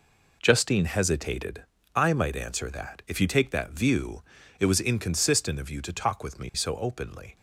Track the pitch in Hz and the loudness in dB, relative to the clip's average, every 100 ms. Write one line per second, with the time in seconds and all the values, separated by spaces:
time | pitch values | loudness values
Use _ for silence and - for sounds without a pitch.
0 | _ _ _ _ - 123 - 113 82 101 | _ _ _ _ 4 4 4 2 2 0
1 | 90 76 - - - - - _ _ 120 | 0 0 -2 -6 -8 -12 -20 _ _ 2
2 | 156 151 80 69 58 - 64 65 - - | 2 2 0 -2 -6 -6 -6 -8 -10 -14
3 | - - 95 139 135 78 64 73 127 101 | -10 0 4 4 2 -2 -4 0 2 2
4 | 62 57 - - - _ 98 92 123 120 | -2 -10 -16 -20 -20 _ 4 4 2 0
5 | 95 85 - 147 - 73 69 71 - - | 0 0 2 2 0 -6 -6 -8 -8 -2
6 | 110 - - - 62 - - 64 120 123 | -2 -2 -8 -8 -8 -4 -4 -2 -4 -4
7 | 60 50 - - | -10 -10 -18 -20